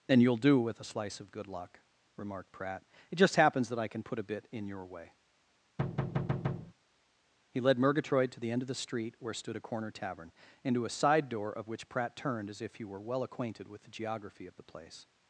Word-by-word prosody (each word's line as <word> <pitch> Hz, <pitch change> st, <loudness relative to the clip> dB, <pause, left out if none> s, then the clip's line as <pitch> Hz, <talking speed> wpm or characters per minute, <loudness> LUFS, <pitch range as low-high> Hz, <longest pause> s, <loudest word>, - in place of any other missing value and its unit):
"And 130 Hz, -3 st, +9 dB
you'll 120 Hz, 0 st, +7 dB
do 140 Hz, +3 st, +8 dB
with 115 Hz, -2 st, -1 dB
a -, -, -12 dB
slice 105 Hz, -4 st, -6 dB
of 100 Hz, -2 st, -16 dB
good 105 Hz, -1 st, -9 dB
luck," 90 Hz, -2 st, -11 dB, 0.3 s
remarked 100 Hz, -3 st, -10 dB
Pratt. 95 Hz, 0 st, -8 dB, 0.3 s
"It -, -, -6 dB
just 190 Hz, 0 st, +8 dB
happens 145 Hz, -7 st, +7 dB
that 120 Hz, -1 st, -3 dB
I 110 Hz, -, 0 dB
can 110 Hz, +1 st, -7 dB
put 130 Hz, -, -6 dB
a -, -, -3 dB
bit 105 Hz, +1 st, -7 dB
in 110 Hz, -5 st, -7 dB
your 95 Hz, -2 st, -9 dB
way." 90 Hz, -2 st, -15 dB, 2.4 s
He 130 Hz, -, -3 dB
led 135 Hz, -1 st, +6 dB
Murgatroyd 135 Hz, -2 st, +4 dB
to -, -, -16 dB
the 115 Hz, -1 st, -3 dB
end 125 Hz, +2 st, +1 dB
of 130 Hz, -, -6 dB
the 135 Hz, -, -4 dB
street, 120 Hz, -1 st, -4 dB
where 110 Hz, -4 st, -6 dB
stood 115 Hz, -, -6 dB
a 110 Hz, -, -7 dB
corner 110 Hz, -2 st, -5 dB
tavern, -, -, -9 dB, 0.3 s
into 125 Hz, -3 st, +2 dB
a 110 Hz, -, -3 dB
side 150 Hz, -2 st, +5 dB
door 105 Hz, -2 st, -4 dB
of 115 Hz, 0 st, -9 dB
which 110 Hz, -, -8 dB
Pratt 120 Hz, -2 st, -2 dB
turned 110 Hz, -8 st, -3 dB
as 105 Hz, -, -11 dB
if 110 Hz, -3 st, -8 dB
he 115 Hz, -, -10 dB
were 100 Hz, -2 st, -10 dB
well 125 Hz, +4 st, -2 dB
acquainted 115 Hz, -4 st, -7 dB
with 105 Hz, -, -16 dB
the -, -, -23 dB
geography 110 Hz, -3 st, -7 dB
of -, -, -18 dB
the -, -, -18 dB
place. -, -, -16 dB
115 Hz, 225 wpm, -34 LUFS, 105-130 Hz, 2.4 s, And